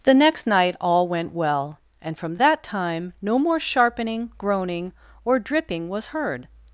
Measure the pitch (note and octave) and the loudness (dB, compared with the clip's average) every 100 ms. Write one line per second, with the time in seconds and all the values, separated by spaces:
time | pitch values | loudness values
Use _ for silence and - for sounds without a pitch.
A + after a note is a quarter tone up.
0 | - C4+ D4+ D#4 - G3 F3+ F3 F3+ F3 | 6 6 6 4 2 2 2 0 2 2
1 | F3+ F3 E3+ E3+ D#3 C#3+ D3 D3+ _ _ | 2 -2 -4 -2 0 0 -4 -12 _ _
2 | D#3+ D#3+ E3 E3+ C#4 D#4 - G3+ F3 E3 | -12 -8 -8 2 2 2 -4 -4 -4 -4
3 | F3+ - G3 B3 D#4+ E4 - C4+ A#3+ A#3+ | -8 -8 -2 0 2 0 0 2 2 2
4 | A3+ A3+ A#3 - G3+ G3 F3+ F3 F3+ _ | -6 -6 -8 -6 -2 -2 -2 -6 -8 _
5 | _ - A#3 B3+ G3+ D4+ D#4+ E3+ E3+ G3+ | _ -10 -2 -2 0 -4 -2 -8 -6 -8
6 | - D#4 C4 B2 B2+ - - | -8 -6 -4 -6 -10 -20 -20